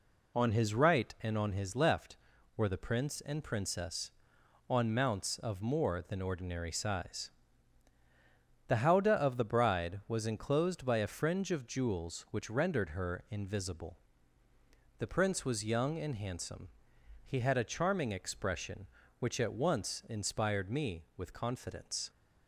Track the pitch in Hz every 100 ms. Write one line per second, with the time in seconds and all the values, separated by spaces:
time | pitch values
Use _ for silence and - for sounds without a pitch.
0 | _ _ _ 120 120 110 107 107 156 151
1 | 110 - 110 107 104 95 98 110 160 87
2 | - - - - - - 104 92 - 120
3 | 147 - - 151 - 110 95 - 85 -
4 | - _ - _ _ _ - 127 117 113
5 | 135 98 - - 117 95 110 151 127 87
6 | - 95 95 87 90 87 85 - 107 95
7 | - - - _ _ _ _ _ - _
8 | _ _ - _ _ - - 117 143 185
9 | 202 220 143 123 107 117 120 90 85 101
10 | - 113 110 107 - 143 180 175 127 113
11 | 101 - 156 185 190 165 120 131 123 90
12 | 82 - - 107 - 113 180 143 90 82
13 | 87 90 - 104 98 101 92 85 82 -
14 | _ _ _ _ _ _ _ _ - _
15 | 117 - 190 180 135 110 110 113 131 160
16 | 151 107 101 87 - 95 90 - - -
17 | - - - 131 123 127 113 - 175 196
18 | 127 95 - - 98 87 - 92 98 -
19 | - _ 120 - 110 107 156 135 90 -
20 | - 110 98 - 107 101 95 135 143 82
21 | - - 87 - 117 123 - 90 - -
22 | - _ _ _